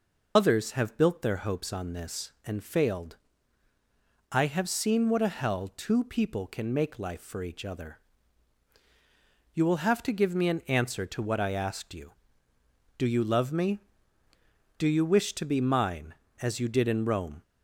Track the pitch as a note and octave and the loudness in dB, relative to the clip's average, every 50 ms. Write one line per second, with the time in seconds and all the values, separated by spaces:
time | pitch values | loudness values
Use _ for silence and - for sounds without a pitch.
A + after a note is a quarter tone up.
0 | _ _ _ _ _ _ _ G#3+ G3+ F3 A#2 A2 G#2+ - - C3 A#2+ G#2+ - - | _ _ _ _ _ _ _ 6 6 6 4 4 2 -2 -2 -2 -2 -2 2 4
1 | D3+ E3+ F3 - - A#2 G2+ F#2 - A2 F#2+ F2+ - - G#2 F#2 F2+ F2+ F2 F2 | 4 4 4 2 -2 -2 -2 0 -2 -4 -4 -4 -4 -6 -6 -6 -6 -6 -6 -8
2 | E2+ D#2+ - - - - _ _ _ - G#2+ G#2 - - - E3+ D3+ A#2+ F#2+ F2+ | -8 -8 -8 -10 -10 -10 _ _ _ -8 -6 -6 -8 -4 0 2 2 2 0 -4
3 | F2 E2 - _ _ _ _ _ _ _ _ _ _ _ _ _ _ _ _ _ | -8 -12 -16 _ _ _ _ _ _ _ _ _ _ _ _ _ _ _ _ _
4 | _ _ _ _ _ _ - B2+ D3 D3 C#3 F#3 F#3 F3+ - - - G#3+ A3 A3+ | _ _ _ _ _ _ 2 2 2 2 0 -2 -2 -2 -4 -2 0 2 2 2
5 | A#3 A3+ A3+ A3+ A3 G3+ - - C3+ A2+ G2 F2+ F#2+ G2 _ - - - G#3+ A#3+ | 2 2 2 2 0 0 -2 -2 -2 -2 0 -2 -4 -8 _ -12 -2 0 2 2
6 | A#3+ B3 - - A3 - - G#2 F#2 - - - A2 A2+ A#2+ C#3+ D#3 D3+ - - | 2 0 0 -2 -2 0 -2 -6 -6 -6 -8 -6 -4 -2 0 0 -2 -2 -4 -8
7 | G2 F2+ E2+ D#2+ - - - G2 F2+ F2 E2 - - G2 F2+ E2+ E2 D#2 D2+ _ | -6 -6 -6 -8 -12 -10 -8 -6 -6 -6 -8 -8 -10 -10 -8 -10 -12 -14 -16 _
8 | _ _ _ _ _ _ _ _ _ _ _ _ _ _ _ _ _ _ _ _ | _ _ _ _ _ _ _ _ _ _ _ _ _ _ _ _ _ _ _ _
9 | _ _ _ _ _ _ _ _ _ _ _ E3 D#3+ E3 F3+ D3+ D#3 G#3+ A#3+ A#3 | _ _ _ _ _ _ _ _ _ _ _ 0 2 2 2 2 2 2 2 2
10 | - - G#3+ F#3+ G3+ F#3 F3 F3+ F3+ F3 E3 E3 - - C3 B2+ A#2+ B2 - - | 0 -4 2 2 0 2 2 2 2 2 0 -2 -2 0 2 2 2 0 -2 -6
11 | F#2+ F2+ - - A2 G#2+ A2 G#2 G2+ G2 F#2+ G2 F#2+ F#2+ - - - _ - D#2+ | -6 -6 -4 -6 -2 -2 0 0 0 0 0 0 -2 -2 -4 -6 -12 _ -14 -14
12 | C#2+ C#2+ - _ _ _ _ _ _ _ _ _ _ _ _ _ _ _ _ - | -14 -16 -20 _ _ _ _ _ _ _ _ _ _ _ _ _ _ _ _ -2
13 | C3 A#2+ A#2 A#2 A2+ G#2+ A2+ A#2 B2+ C3 D3+ E3+ F3+ G3 G3+ G3+ _ _ _ _ | 0 2 2 2 2 4 2 2 2 2 -2 0 0 0 -2 -4 _ _ _ _
14 | _ _ _ _ _ _ _ _ _ _ _ _ _ _ _ _ D#3 D#3 D#3 D#3 | _ _ _ _ _ _ _ _ _ _ _ _ _ _ _ _ 0 2 2 2
15 | D#3+ D#3+ F#3+ G3+ G3 - - - E3 C#3+ D3 C3+ B2+ B2+ C3+ B2+ A2+ F#2+ F2 D#2 | 4 4 4 4 4 2 -6 -8 -4 0 0 2 2 2 2 2 2 0 -2 -6
16 | D2+ D#2+ - _ _ _ _ - - A#2+ - - A#2+ A#2 A2+ B2+ A#2+ A#2 A2+ A2 | -10 -14 -18 _ _ _ _ -4 -4 -4 -2 -2 -4 0 2 2 2 4 2 0
17 | A2 A2+ A2+ G2 F2+ D#2 D2 D#2+ _ _ _ _ | 2 0 0 0 -2 -4 -10 -14 _ _ _ _